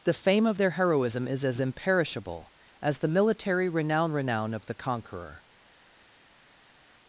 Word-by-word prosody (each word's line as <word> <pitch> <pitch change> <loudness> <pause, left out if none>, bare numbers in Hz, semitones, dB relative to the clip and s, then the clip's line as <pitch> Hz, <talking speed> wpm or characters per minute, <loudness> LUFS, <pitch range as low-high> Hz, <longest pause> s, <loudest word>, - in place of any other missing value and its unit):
The 170 - +1
fame 210 +4 +4
of 220 -3 +1
their 195 -1 +3
heroism 135 -9 +1
is 135 +1 -4
as 130 -1 -1
imperishable 130 - -2 0.3
as 145 -2 -2
the 160 0 0
military 195 -2 +2
renown 160 -1 0
renown 115 -6 -2
of 110 - -8
the 120 - -8
conqueror. 105 - -8
150 Hz, 135 wpm, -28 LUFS, 125-180 Hz, 0.3 s, fame